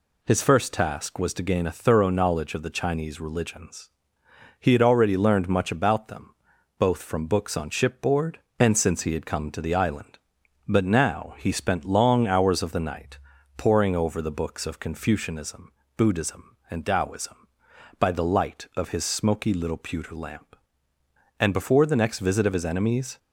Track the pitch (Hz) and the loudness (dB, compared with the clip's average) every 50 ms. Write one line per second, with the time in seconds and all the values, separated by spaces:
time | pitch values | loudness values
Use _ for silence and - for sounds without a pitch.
0 | _ _ _ _ _ - 117 - - - 139 123 - - - - 90 78 73 73 | _ _ _ _ _ 0 0 2 4 4 4 4 4 -2 -2 -2 -2 -2 -2 -6
1 | - - _ - 90 82 - - 90 95 92 87 85 82 - - - 127 117 110 | -10 -10 _ -4 -4 -4 -4 -4 -2 0 0 0 0 -4 -6 -2 2 4 4 4
2 | 98 92 92 92 92 90 85 82 78 - - 82 78 80 - - - 87 82 80 | 4 2 2 2 2 2 2 0 -4 -6 -8 -10 -10 -8 -8 -4 -4 -4 -4 -4
3 | 78 78 73 80 80 78 78 85 80 - - - - - - - - _ _ _ | -6 -8 -10 -10 -10 -8 -6 -6 -6 -8 -10 -16 -20 -18 -20 -20 -20 _ _ _
4 | _ _ _ _ _ _ _ - - - _ _ - 135 123 117 117 120 123 120 | _ _ _ _ _ _ _ -20 -20 -20 _ _ 4 4 6 6 6 6 6 6
5 | 113 104 95 92 101 107 104 98 90 92 92 90 87 - - 80 95 101 110 110 | 4 4 4 2 2 4 2 2 2 0 0 0 0 -2 -4 -2 0 0 0 0
6 | - - 104 - - - _ _ _ _ _ _ _ _ _ _ 104 92 87 - | -2 -10 -18 -18 -18 -20 _ _ _ _ _ _ _ _ _ _ 0 0 0 -2
7 | - - - - 80 80 107 104 - - - - 78 76 - - 127 127 - _ | -6 -6 -6 -6 -2 0 -2 -2 -2 -4 -8 -8 -8 -6 -2 0 0 -2 -2 _
8 | - 127 139 143 160 165 - - _ _ _ _ 123 113 107 - - 101 85 - | -2 0 0 0 -2 -6 -10 -14 _ _ _ _ 4 4 4 4 2 0 0 0
9 | - - 80 80 - - - 78 76 76 - 85 78 80 85 92 92 82 71 71 | -2 -4 -4 -4 -4 -4 -6 -4 -4 -6 -8 -6 -4 -2 0 0 0 -2 -4 -8
10 | - _ - _ _ _ _ _ _ _ _ _ _ - 101 101 92 92 104 127 | -14 _ -20 _ _ _ _ _ _ _ _ _ _ 0 2 2 2 4 2 4
11 | 139 110 76 82 78 80 - - - 98 - - - - 92 85 73 92 98 104 | 2 2 -2 -6 -12 -14 -16 -4 -4 -2 -2 -2 -2 -2 -2 -2 -2 0 2 4
12 | 117 123 123 123 117 101 92 92 95 95 90 82 - 87 - 87 80 76 69 - | 4 4 4 4 2 2 2 4 4 2 2 0 -4 -4 -4 -4 -4 -4 -8 -10
13 | - - - - - - _ _ _ _ _ - - 110 107 107 104 98 90 85 | -16 -20 -20 -20 -20 -20 _ _ _ _ _ -2 2 4 4 4 4 2 2 0
14 | 82 80 - 82 78 78 73 - 80 76 _ - - 80 78 _ - 82 78 - | -2 -2 -4 -4 -6 -6 -4 -4 -8 -8 _ -10 -10 -10 -10 _ -8 -8 -8 -4
15 | - 117 110 - - - 82 78 73 - - - 85 - _ _ _ _ _ - | 0 0 0 0 -2 -8 -10 -10 -10 -12 -14 -16 -20 -20 _ _ _ _ _ 0
16 | 113 107 92 82 80 - - - - - _ _ _ _ 90 82 76 - 98 87 | 0 2 2 0 -6 -8 -10 -12 -20 -20 _ _ _ _ -10 -8 -2 0 0 0
17 | 76 - - - - - - _ _ _ _ _ _ _ _ - - - _ _ | 0 -4 -6 -14 -14 -14 -14 _ _ _ _ _ _ _ _ -20 -20 -20 _ _
18 | 101 92 87 87 85 85 95 101 85 - - - - _ _ 95 85 - - 85 | 0 0 2 0 0 2 2 2 0 0 -6 -16 -20 _ _ -8 -6 -4 -6 -6
19 | - - - - - 107 104 - - 110 101 87 85 82 82 78 - - - 82 | -6 -6 -6 0 0 0 0 0 -2 -2 -2 -2 -2 -4 -6 -8 -8 -8 -8 -8
20 | 78 - 82 80 80 73 76 73 _ _ - _ _ _ _ _ _ _ _ _ | -8 -10 -12 -12 -12 -12 -12 -16 _ _ -20 _ _ _ _ _ _ _ _ _
21 | _ _ _ _ _ _ _ _ 110 101 90 95 - - 131 139 156 156 156 117 | _ _ _ _ _ _ _ _ 0 0 0 -2 0 4 4 4 4 4 2 0
22 | 107 - - - 95 92 95 110 101 101 92 90 82 82 82 92 101 113 120 123 | 0 0 -2 -2 -2 0 2 2 0 0 0 -2 -2 -2 -2 -2 0 0 -2 -2
23 | 131 - - _ _ _ | -4 -8 -14 _ _ _